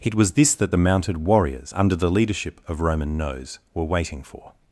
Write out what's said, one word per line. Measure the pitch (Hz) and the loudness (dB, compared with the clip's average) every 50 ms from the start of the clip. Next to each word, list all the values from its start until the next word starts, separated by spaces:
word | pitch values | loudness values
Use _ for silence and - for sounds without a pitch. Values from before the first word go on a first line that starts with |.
It | - 117 107 | -4 -2 2
was | 107 107 95 | 2 2 4
this | - 143 151 - - | 4 4 4 4 2
that | - 104 92 | 0 0 0
the | 95 | 2
mounted | 87 87 90 95 95 90 - 90 | 2 4 4 2 2 0 -2 -4
warriors, | 80 80 90 110 107 90 71 65 62 65 - - | -4 0 2 4 4 2 0 -4 -8 -14 -12 -2
under | 95 98 98 92 | 0 2 2 2
the | 82 90 85 | 2 0 0
leadership | 90 104 117 107 98 - - 82 - - _ | 2 2 2 0 -2 -6 -6 -10 -12 -12 _
of | - 82 76 | -10 -6 -2
Roman | 82 82 80 78 76 76 78 | -2 0 0 0 -2 -4 -4
Nose, | 78 78 71 65 65 65 - - - _ _ _ | -4 -4 -4 -6 -8 -12 -14 -18 -20 _ _ _
were | 85 82 | -6 -4
waiting | 78 90 87 85 - 80 67 | -2 -2 -2 -2 -4 -8 -14
for. | 67 - - - - - _ _ _ _ | -16 -18 -20 -20 -20 -20 _ _ _ _